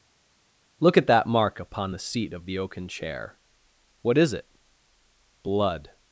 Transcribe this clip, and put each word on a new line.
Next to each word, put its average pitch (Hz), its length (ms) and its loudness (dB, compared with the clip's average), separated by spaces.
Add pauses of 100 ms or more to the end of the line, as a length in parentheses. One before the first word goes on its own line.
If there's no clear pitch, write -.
(800)
Look 175 140 6
at 151 120 6
that 117 180 4
mark 113 340 0
upon 95 340 -8
the 90 60 -10
seat 90 380 -6
of 87 100 -16
the 92 140 -6
oaken 92 280 -8
chair! 69 520 -10 (640)
What 120 160 4
is 160 120 4
it?" - 160 -8 (960)
"Blood." 98 480 -2 (200)